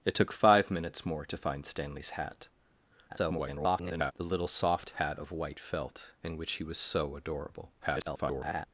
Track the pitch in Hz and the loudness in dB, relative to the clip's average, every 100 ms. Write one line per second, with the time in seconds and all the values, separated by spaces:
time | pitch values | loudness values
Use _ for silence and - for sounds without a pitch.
0 | - - - - 110 104 - 92 82 - | 0 2 2 6 10 10 8 0 -2 -4
1 | 92 78 73 80 80 71 71 - 71 71 | -4 -4 -4 -4 -2 -4 -4 -4 -4 -4
2 | 76 - - - - _ _ _ _ _ | -6 -4 -6 -8 -18 _ _ _ _ _
3 | _ - 82 85 69 71 90 92 90 82 | _ 0 0 2 -2 0 2 2 0 -2
4 | 73 - 85 90 87 - 87 87 - - | -2 -2 -2 0 2 2 4 2 -2 -2
5 | 76 73 76 82 78 78 - 82 65 - | -2 -2 -8 -6 -6 -8 -6 -4 -4 -10
6 | - _ 85 80 82 - 80 82 - 87 | -18 _ -8 -6 -6 -6 -4 -2 0 0
7 | 73 71 - 73 - - - _ - 69 | 0 -4 -6 -6 -6 -12 -16 _ -4 -2
8 | - 69 - 67 80 80 - | -4 -4 -4 -2 -4 -6 -6